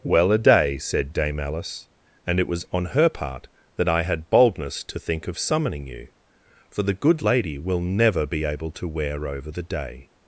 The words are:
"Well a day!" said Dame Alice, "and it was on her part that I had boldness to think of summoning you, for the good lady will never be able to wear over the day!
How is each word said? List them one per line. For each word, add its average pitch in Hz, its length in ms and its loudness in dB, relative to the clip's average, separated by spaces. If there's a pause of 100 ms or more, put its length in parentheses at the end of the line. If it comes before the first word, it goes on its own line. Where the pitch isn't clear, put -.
"Well 87 280 4
a 110 80 4
day!" 87 400 6
said 69 340 -4
Dame 73 260 -2
Alice, 73 480 -8 (380)
"and 87 140 0
it 92 80 2
was 87 240 -4
on 90 140 0
her 151 220 2
part 65 400 -6 (280)
that 87 120 0
I 82 160 2
had 82 260 -4
boldness 107 560 2
to - 140 -8
think - 280 -4
of 87 100 -6
summoning 113 480 -2
you, 60 220 -12 (640)
for - 140 -4
the 98 100 0
good 156 280 2
lady 104 380 0
will 90 220 -2
never 92 440 2
be 78 180 -2
able 76 280 -4
to - 160 -8
wear 73 400 -4
over 69 240 -6
the 87 140 -8
day! 65 480 -8 (160)